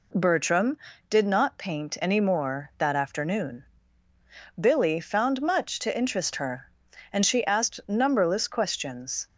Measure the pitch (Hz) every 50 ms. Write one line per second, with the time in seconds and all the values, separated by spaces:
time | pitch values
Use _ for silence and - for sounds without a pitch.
0 | _ _ - 185 180 180 170 156 - - 170 175 214 254 302 _ - - - _
1 | _ _ 214 214 208 202 190 202 262 285 _ - - 202 160 147 151 147 - -
2 | - 180 196 214 208 190 185 160 143 131 131 139 143 - _ _ 160 147 143 143
3 | 139 139 - - 147 165 190 - - 135 120 120 - - _ _ _ _ _ _
4 | _ _ _ _ _ _ - - - - _ - 170 233 311 294 196 160 156 170
5 | 170 - - 208 226 269 277 262 285 320 370 359 - - - - - 226 - 233
6 | 247 254 - 196 170 - - - 143 131 123 131 - - _ _ _ _ _ -
7 | - - - 202 202 - - 247 - - 202 220 233 - - - - - 202 226
8 | 254 277 277 220 185 170 185 220 - - - - 208 - - - - 139 127 123
9 | 123 127 - - - _ _